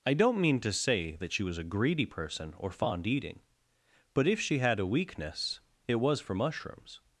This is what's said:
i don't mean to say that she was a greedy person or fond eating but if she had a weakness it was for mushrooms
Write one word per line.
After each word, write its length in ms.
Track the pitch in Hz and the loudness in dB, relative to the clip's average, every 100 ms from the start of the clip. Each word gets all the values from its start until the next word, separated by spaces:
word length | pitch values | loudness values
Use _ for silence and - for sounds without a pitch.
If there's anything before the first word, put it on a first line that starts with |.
i 120 | - | 2
don't 260 | 147 233 226 | 4 4 4
mean 180 | 170 131 | 4 4
to 120 | 107 | 2
say 420 | 98 - 110 82 80 | 0 2 2 0 -6
that 140 | 90 | -6
she 120 | - | -2
was 160 | 92 85 | -2 -2
a 40 | |
greedy 440 | 82 101 131 165 117 | -2 0 2 0 -2
person 480 | - 78 - 80 78 | -4 -8 -8 -10 -6
or 140 | 98 | -8
fond 340 | - 120 90 | -2 -2 -2
eating 360 | 92 135 80 - _ _ _ _ _ _ _ | -2 -4 -6 -14 _ _ _ _ _ _ _
but 120 | - 143 | 2 2
if 120 | 220 | 2
she 180 | - 143 | 0 2
had 220 | 123 107 | 2 2
a 60 | |
weakness 760 | 92 135 185 - 76 - - - _ _ - | 2 0 -2 -6 -8 -4 -4 -6 _ _ -2
it 120 | 117 | 2
was 200 | 131 139 | 2 0
for 140 | - | -2
mushrooms 680 | 95 143 - - - - - _ _ | -2 -2 -4 -12 -14 -20 -20 _ _